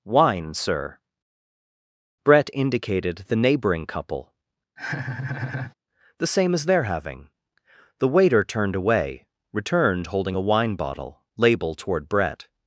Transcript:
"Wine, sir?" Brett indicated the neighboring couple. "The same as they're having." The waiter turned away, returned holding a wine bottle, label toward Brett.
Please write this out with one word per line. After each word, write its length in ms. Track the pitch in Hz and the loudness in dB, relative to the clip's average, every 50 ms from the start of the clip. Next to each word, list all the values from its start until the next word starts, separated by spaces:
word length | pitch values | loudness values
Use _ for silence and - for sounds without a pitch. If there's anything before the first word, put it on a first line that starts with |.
| _ | _
"Wine, 520 | 101 113 139 160 139 101 90 80 80 80 | 2 4 4 4 4 2 -2 -6 -8 -8
sir?" 440 | - - - 87 71 69 71 - _ _ _ _ _ _ _ _ _ _ _ _ _ _ _ _ _ _ _ _ _ _ _ _ _ _ | -6 -2 -2 -2 -2 -4 -8 -12 _ _ _ _ _ _ _ _ _ _ _ _ _ _ _ _ _ _ _ _ _ _ _ _ _ _
Brett 260 | 143 147 151 143 - - | 6 6 6 6 2 -4
indicated 640 | 135 135 135 123 117 - - 101 92 90 90 85 - 95 | -2 -2 0 0 -2 -2 -2 -2 0 0 -2 -6 -6 -4
the 80 | - 117 | -2 0
neighboring 500 | 110 117 127 147 135 113 101 87 80 78 | 2 2 2 2 2 2 0 0 0 -4
couple. 480 | - - 82 71 - 76 67 65 _ _ _ _ _ _ _ _ _ _ - - - - 139 127 131 123 123 135 131 131 123 117 131 - 131 127 - _ _ _ _ _ _ _ _ _ _ | -6 -8 -8 -8 -6 -8 -8 -10 _ _ _ _ _ _ _ _ _ _ -14 -8 -8 -8 -6 -6 -8 -8 -8 -8 -8 -8 -8 -8 -8 -8 -10 -10 -10 _ _ _ _ _ _ _ _ _ _
"The 80 | - | -4
same 260 | 156 - 196 185 180 180 | -2 0 0 2 2 0
as 120 | 160 143 | 0 0
they're 180 | 165 190 175 131 | 0 0 0 0
having." 460 | 101 87 78 76 78 65 65 71 _ _ _ _ _ _ _ _ _ _ - _ _ _ | -2 -4 -4 -6 -8 -12 -12 -18 _ _ _ _ _ _ _ _ _ _ -20 _ _ _
The 100 | _ 131 | _ 0
waiter 360 | 131 139 185 190 175 127 107 98 | 2 4 4 4 6 4 4 2
turned 320 | - - 113 104 98 92 | 2 -2 -2 -2 0 -2
away, 500 | 95 90 107 117 101 78 69 67 - _ _ _ _ _ _ | 0 0 2 2 2 0 -2 -8 -12 _ _ _ _ _ _
returned 560 | - 107 101 - 175 175 156 110 92 90 85 | -6 -6 -4 0 0 2 2 2 0 0 -4
holding 300 | 80 92 95 92 95 92 | -4 -4 -4 -2 -2 -2
a 60 | 95 | -2
wine 340 | 95 101 107 110 117 113 101 | 0 2 2 2 2 0 -2
bottle, 460 | 80 78 69 67 71 67 64 - _ _ _ _ | -4 -6 -6 -6 -8 -12 -14 -16 _ _ _ _
label 380 | - 113 117 117 90 87 80 80 | 2 4 4 4 4 0 -6 -6
toward 340 | - - 101 92 78 73 - | -6 -4 -4 -4 -4 -2 0
Brett. 400 | 104 101 95 80 67 - - _ _ _ _ | 0 2 2 0 -2 -8 -18 _ _ _ _